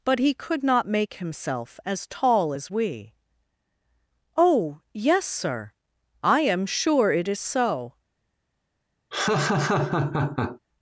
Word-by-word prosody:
But 260 0 +2
he 280 +3 +4
could 315 +2 -5
not 250 -4 +3
make 210 0 -1
himself 145 -8 -7
as 195 0 -4
tall 215 - +2
as 140 +5 -7
we. 175 - -4 1.2
Oh, 235 - +4
yes, 315 - +2
sir, - - -4 0.5
I - - +5
am 195 - +1
sure 265 - +3
it 175 +3 0
is 200 0 -2
so." 205 - -1
210 Hz, 105 wpm, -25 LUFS, 165-265 Hz, 1.2 s, I